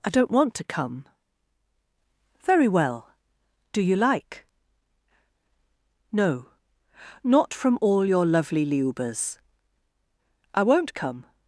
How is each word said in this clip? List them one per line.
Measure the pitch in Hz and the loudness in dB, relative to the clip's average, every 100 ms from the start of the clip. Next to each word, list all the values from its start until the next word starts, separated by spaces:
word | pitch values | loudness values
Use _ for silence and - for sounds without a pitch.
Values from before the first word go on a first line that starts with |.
I | 208 | 0
don't | 254 247 | 0 2
want | 247 294 | 2 0
to | - | -4
come | - - 127 127 - _ _ _ _ _ _ _ _ _ _ _ _ _ | -8 -6 -6 -8 -14 _ _ _ _ _ _ _ _ _ _ _ _ _
Very | - 370 247 | 2 4 4
well, | 180 139 117 - _ _ _ _ _ _ | 4 0 -2 -12 _ _ _ _ _ _
do | 214 | -2
you | 185 | 0
like. | 190 240 220 _ - _ _ _ _ _ _ _ _ _ _ _ _ _ _ _ _ _ | 2 0 0 _ -20 _ _ _ _ _ _ _ _ _ _ _ _ _ _ _ _ _
No, | 208 196 127 123 _ _ _ _ - - - | -2 0 -2 -8 _ _ _ _ -20 -20 -8
not | 247 277 - | 2 2 2
from | - 262 240 | -2 0 2
all | 214 196 | 2 2
your | 196 185 | 2 2
'lovely | 170 165 151 156 | 2 0 0 -2
Liubas'. | 147 143 135 123 120 107 - - _ _ _ _ _ _ _ _ _ _ _ | -2 0 -2 -4 -8 -6 -10 -12 _ _ _ _ _ _ _ _ _ _ _
I | - | -2
won't | 202 320 339 | 2 0 0
come. | - 135 123 - _ | -8 -8 -8 -18 _